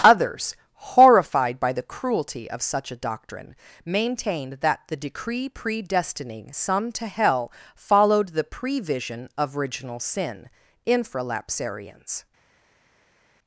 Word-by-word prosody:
Others, - - +6 0.2
horrified 185 - +7
by 125 -1 +1
the 125 - -5
cruelty 150 - -4
of 120 - -6
such 135 -1 -2
a - - -8
doctrine, 115 -3 -9 0.3
maintained 200 - -2
that 150 +3 0
the 160 - -5
decree 235 - -6
predestining 175 - -4
some 200 +9 0
to 230 - -5
hell 160 - +1 0.2
followed 210 -1 +4
the 155 -2 -2
prevision 145 - -5
of 145 -1 -2
Original 130 -3 -5
Sin - - -4 0.4
(Infralapsarians). 135 - -3
155 Hz, 105 wpm, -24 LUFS, -, 0.4 s, horrified